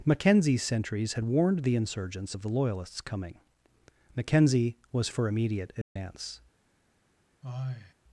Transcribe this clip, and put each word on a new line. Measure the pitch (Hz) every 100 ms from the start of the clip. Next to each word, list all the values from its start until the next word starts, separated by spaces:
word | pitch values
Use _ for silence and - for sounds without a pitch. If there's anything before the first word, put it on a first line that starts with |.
MacKenzie's | 151 147 190 208 151 127
sentries | - 117 104 104 110
had | -
warned | 113 135 175 185
the | 127 120
insurgents | 110 - 92 95 98
of | 95
the | 107
loyalists' | 120 135 95 87 -
coming. | - 104 90 - _ _ _ _ _ _ _
MacKenzie | - - 156 151 127 117 - _
was | 123 113
for | - 113
immediate | 107 113 104 92
advance. | - - 98 92 - - - _ _ _ _ _ _ _ _ _ _ 135 127 131 117 95 _ _